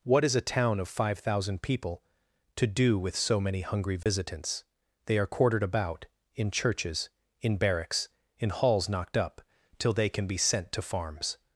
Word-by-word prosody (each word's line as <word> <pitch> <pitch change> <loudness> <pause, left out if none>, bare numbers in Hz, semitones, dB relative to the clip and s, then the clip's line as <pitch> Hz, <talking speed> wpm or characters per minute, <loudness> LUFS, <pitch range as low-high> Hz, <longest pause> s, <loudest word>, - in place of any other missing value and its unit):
What 135 +4 +5
is 145 -4 +4
a 125 - +4
town 120 -5 +2
of 90 -1 -4
five 105 -4 -1
thousand 100 -3 -2
people 90 -10 -3 0.5
to - - +3
do 120 0 +4
with 95 0 -3
so 115 -3 +3
many 95 -1 -2
hungry 100 0 -2
visitants? 95 0 -2 0.4
They 110 -2 +2
are 100 - +1
quartered 115 -3 +3
about 100 -4 -2 0.3
in 110 -2 -2
churches, 95 -6 0 0.3
in 110 -3 0
barracks, 90 -4 +1 0.3
in 115 - 0
halls 105 -1 +3
knocked 90 -4 -4
up, - - -1 0.4
till 115 - +2
they 110 -2 +2
can 105 0 -3
be 95 0 -4
sent 90 - +3
to - - -2
farms. 80 -5 -4
100 Hz, 175 wpm, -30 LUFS, 95-115 Hz, 0.5 s, What